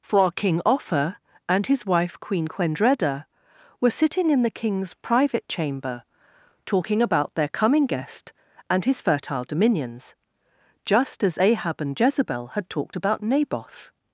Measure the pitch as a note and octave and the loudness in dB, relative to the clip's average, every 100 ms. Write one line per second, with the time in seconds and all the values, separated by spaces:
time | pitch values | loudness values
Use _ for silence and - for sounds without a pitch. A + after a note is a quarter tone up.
0 | - G3+ F#3 - G3+ E3 F3+ C4 - D3+ | 2 2 2 2 0 2 2 0 0 0
1 | D3+ - _ _ - F#3 G#3 C4+ G3+ F3 | 0 -4 _ _ -2 -2 2 -2 2 0
2 | F3 - - F#3 D#3+ - E3+ D#3 A3+ C4+ | 0 -6 -4 -2 -2 -2 -2 2 2 2
3 | D3+ C3+ - _ _ _ - _ B3 - | -2 -4 -12 _ _ _ -20 _ 0 2
4 | D#4 - E4 C#4 A#3 - A3+ F#3+ F#3 - | 0 2 2 2 2 -2 -4 -2 -6 -10
5 | - A#3 C#4+ - - - D3+ C3+ C3 B2 | 0 2 2 -2 -6 -4 -4 -4 -6 -10
6 | _ _ _ _ _ _ - F#3+ F3 G#3+ | _ _ _ _ _ _ -2 -2 0 0
7 | A#3 D#3+ D3+ - D3 - G#3+ D4+ C#4 C3 | 2 2 0 -2 -4 0 2 4 2 -2
8 | C3 - - _ _ - _ F#3 A3+ C4 | -8 -16 -18 _ _ -20 _ 0 0 0
9 | - C#3+ - C3+ B2+ D3 A3 G3 B2 A#2+ | 0 0 -2 -6 -4 2 2 2 -4 -10
10 | - _ _ _ _ _ _ _ - G#3+ | -18 _ _ _ _ _ _ _ 0 2
11 | C4+ - F#3+ - G3 A3 F3 D#3 C#3+ C3+ | 2 0 -2 2 2 2 -2 -4 -4 2
12 | A#3+ A#3 F3 B2 A#2+ - - D#3 - F3 | 2 2 -2 -4 -4 -8 -4 -6 -4 -4
13 | G3 - G#3 C#4 D4 A#2 - - - _ | -2 -2 0 0 0 -4 -6 -20 -20 _
14 | _ | _